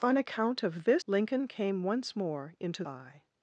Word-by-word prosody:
On 250 +2 +6
account 240 -2 +1
of 170 -4 -2
this 285 +10 +6
Lincoln 215 +7 +2
came 195 -5 -1
once 225 +5 -1
more 155 -5 -4
into 180 0 -4
eye. 135 +1 -13
200 Hz, 175 wpm, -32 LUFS, 170-245 Hz, -, On